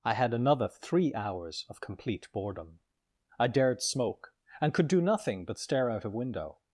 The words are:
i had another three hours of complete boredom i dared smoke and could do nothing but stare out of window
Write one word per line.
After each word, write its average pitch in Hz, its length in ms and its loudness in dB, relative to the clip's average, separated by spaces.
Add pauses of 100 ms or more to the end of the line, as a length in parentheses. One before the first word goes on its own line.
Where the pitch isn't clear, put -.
i 113 120 2
had 117 180 2
another 123 340 4
three 165 460 0
hours 92 560 -6
of - 140 -14
complete - 500 -6
boredom 87 480 -8 (580)
i 120 100 4
dared 127 340 2
smoke - 500 -4 (280)
and 151 120 2
could 165 160 2
do 180 140 4
nothing 147 420 0
but - 140 -8
stare 131 320 0
out 107 160 -4
of 101 80 -6
window 101 460 -6 (140)